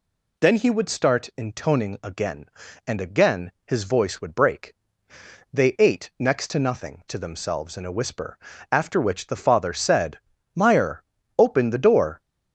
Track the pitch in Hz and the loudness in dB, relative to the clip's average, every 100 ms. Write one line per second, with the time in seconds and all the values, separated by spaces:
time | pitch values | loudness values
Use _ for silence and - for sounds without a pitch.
0 | _ _ _ _ 156 220 247 220 196 - | _ _ _ _ 2 4 0 0 -4 0
1 | 143 123 - - 110 - - 143 104 101 | 2 2 -2 -10 -10 -4 0 0 0 -8
2 | 104 92 101 71 73 - - - - 107 | -12 -4 -6 -6 -16 -20 -20 -14 -8 -6
3 | 90 110 190 98 87 _ _ 120 98 127 | -4 2 2 2 -8 _ _ -6 0 0
4 | 98 - 90 78 135 - - _ _ _ | 0 -4 -8 0 0 0 -18 _ _ _
5 | _ - - - _ - 131 - 214 95 | _ -20 -20 -20 _ 0 0 4 2 2
6 | - _ 127 139 - 156 131 123 78 - | -12 _ -2 -2 -4 -2 -2 -4 -12 -16
7 | - 101 87 82 - 78 80 - 90 92 | -14 -10 -10 -10 -6 -6 -8 -10 -8 -6
8 | 127 - - - - - - 139 - 185 | -6 -8 -12 -12 -20 -20 -2 -2 0 -2
9 | 107 90 - 120 - 117 90 - - 151 | 0 -4 -6 -2 2 2 2 -4 0 0
10 | 80 - _ _ _ - 214 185 85 71 | 0 -8 _ _ _ 0 4 4 2 -6
11 | _ _ _ - 240 135 120 120 202 226 | _ _ _ 2 4 4 2 2 4 4
12 | 80 78 _ _ _ | 2 -4 _ _ _